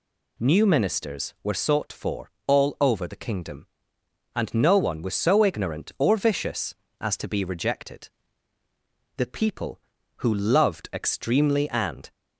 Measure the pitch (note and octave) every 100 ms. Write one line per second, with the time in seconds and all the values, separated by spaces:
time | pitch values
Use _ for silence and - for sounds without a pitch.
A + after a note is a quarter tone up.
0 | _ _ _ _ A#2+ F#3 G#3+ D3+ G2 -
1 | D2 C#2+ - _ G#2 G2+ - D3 - -
2 | F2 C#2 - _ - C#3 C#3 - C#3 G2+
3 | F2 - - G2 E2+ C#2+ - _ _ _
4 | _ _ _ A#2+ A2+ A2+ C#3+ G3+ G#2+ D#2+
5 | F2+ - - G#3 G#3 A2+ F#2 D#2 - _
6 | D3+ G#3+ A3+ - - - - - _ _
7 | A2 - G2 G#2 F#2 F2 A2 - - -
8 | - _ _ _ _ _ _ _ _ _
9 | _ - B2 - G#3+ - D2 - _ _
10 | _ _ A#2+ G#2 G2+ C#3 C3 E2 - F#2+
11 | - - - C3 D3 C#3+ D3 A#2+ F#2+ B2
12 | - _ _